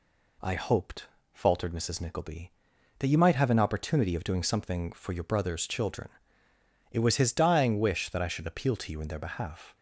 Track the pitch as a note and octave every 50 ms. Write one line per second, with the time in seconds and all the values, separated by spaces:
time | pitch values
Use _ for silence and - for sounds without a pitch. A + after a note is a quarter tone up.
0 | _ _ _ _ _ _ _ _ - F#2+ F#2 E2+ - - A#2+ F#2+ - - - -
1 | - - _ _ _ _ _ - - G2+ F2 - - F2 E2+ E2 - - E2 -
2 | F2 E2+ - D#2+ D#2 - D#2 E2 E2+ - _ _ _ _ _ _ _ _ _ _
3 | - - D3 D#3 F3 F3+ E3 B2 C#3+ B2 A#2 A2+ G#2 G2+ - G2 - - - D3+
4 | A2+ F#2 E2+ E2 - - F#2 F2+ F2 - - G#2+ - - F#2 F2 E2+ E2 - -
5 | - - F2+ F2 E2+ - G#2+ G#2 F#2+ F#2 E2+ D#2 - - - - A2 F#2+ - -
6 | - - _ _ _ _ _ _ _ _ _ _ _ _ _ _ _ _ - A2+
7 | A2+ A#2+ - - C3 A#2 - - D#3+ E3+ F3 D#3 C3+ A#2+ G#2+ G#2 A2 G#2+ E2+ -
8 | - - - F2+ F2 E2 - - F2 - - - - C3 A#2 - - - D#2+ D#2
9 | D#2 D2+ D#2 D#2 D2+ D#2+ - - A2+ D#2+ D2 - - - _ _